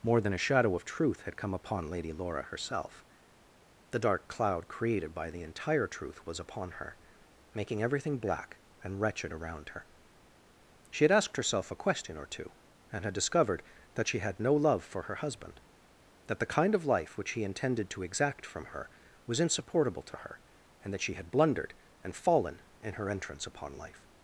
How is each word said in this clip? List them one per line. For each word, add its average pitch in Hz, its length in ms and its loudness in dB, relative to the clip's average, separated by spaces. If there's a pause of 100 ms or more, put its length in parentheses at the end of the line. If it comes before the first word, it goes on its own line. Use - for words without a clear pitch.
More 117 180 6
than 101 120 2
a 87 140 0
shadow 120 280 6
of 85 120 -2
truth 131 360 0
had - 140 -10
come 98 180 -4
upon 90 360 -4
Lady 82 240 -4
Laura 82 300 -4
herself. - 600 -6 (880)
The 120 80 0
dark 101 300 2
cloud 95 400 0
created 98 440 0
by 82 160 -6
the 85 120 -8
entire 104 460 -2
truth - 380 -10
was 82 140 -6
upon 90 320 -8
her, - 240 -10 (580)
making 107 280 -2
everything 135 360 2
black 95 420 -2 (220)
and 98 200 -4
wretched 101 320 0
around 80 360 -8
her. - 180 -12 (1000)
She - 140 4
had 156 80 8
asked 208 240 6
herself 110 340 0
a 95 120 -8
question - 340 0
or 73 100 -8
two, - 280 -12 (360)
and 104 140 -6
had 101 100 -2
discovered 104 480 2 (340)
that 113 120 0
she 117 120 0
had 95 200 -4
no 127 140 4
love 147 320 4
for - 160 -6
her 101 140 -6
husband, - 440 -8 (680)
that - 120 -4
the - 160 -2
kind 185 180 6
of 175 120 0
life 98 320 2
which 101 140 -6
he 110 120 -2
intended 110 460 0
to 98 120 -8
exact 139 440 -2
from - 200 -10
her - 240 -10 (360)
was 120 160 0
insupportable 156 600 0
to - 140 -14
her, - 220 -14 (420)
and 98 120 -6
that 98 80 -4
she 92 120 -2
had 87 180 -10
blundered 131 420 4 (320)
and 92 100 -6
fallen 110 460 2 (180)
in 107 140 -8
her 101 160 -4
entrance 90 360 -6
upon 69 300 -10
life. - 320 -16 (160)